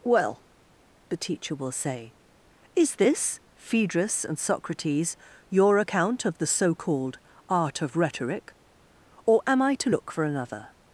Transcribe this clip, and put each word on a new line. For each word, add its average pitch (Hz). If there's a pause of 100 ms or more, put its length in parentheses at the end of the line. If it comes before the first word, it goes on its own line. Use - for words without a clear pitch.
Well, 185 (680)
the 170
teacher -
will 135
say, 123 (600)
is 330
this, - (140)
Phaedrus 208
and 151
Socrates, 160 (340)
your 196
account 208
of 185
the 156
so 175
called 131 (280)
art 170
of 147
rhetoric, 160 (720)
or 226
am 262
I 269
to -
look 190
for 160
another? 127 (220)